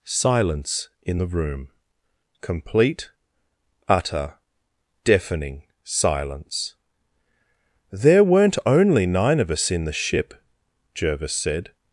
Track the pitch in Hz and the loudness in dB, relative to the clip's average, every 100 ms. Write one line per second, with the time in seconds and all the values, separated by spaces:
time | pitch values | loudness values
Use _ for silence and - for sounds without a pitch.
0 | - - 131 123 95 78 - - - _ | -6 -2 0 2 0 -2 -6 -10 -10 _
1 | - 90 90 87 76 69 67 _ _ _ | -6 -4 -4 -4 -4 -8 -14 _ _ _
2 | _ _ _ _ - 85 - 110 123 - | _ _ _ _ -8 -8 -2 2 2 0
3 | - _ _ _ _ _ _ _ - 92 | -14 _ _ _ _ _ _ _ 0 0
4 | - 76 71 - _ _ _ _ _ _ | 0 -6 -8 -12 _ _ _ _ _ _
5 | - 98 - 82 71 69 _ _ - - | 2 2 2 -8 -6 -12 _ _ -10 -2
6 | 92 71 69 69 - - - _ _ _ | -2 -2 -6 -10 -12 -12 -12 _ _ _
7 | _ _ _ _ _ _ _ _ _ 98 | _ _ _ _ _ _ _ _ _ 2
8 | 135 185 202 185 202 - - 143 202 135 | 4 6 6 6 4 2 2 4 4 4
9 | 90 90 117 156 85 78 - 90 80 - | 2 2 2 2 0 -2 -2 -2 -4 -6
10 | - 69 - - _ _ _ _ _ - | -2 -2 -4 -14 _ _ _ _ _ -6
11 | 82 73 76 - 76 78 92 _ _ | -4 -4 -6 -6 -4 -6 -8 _ _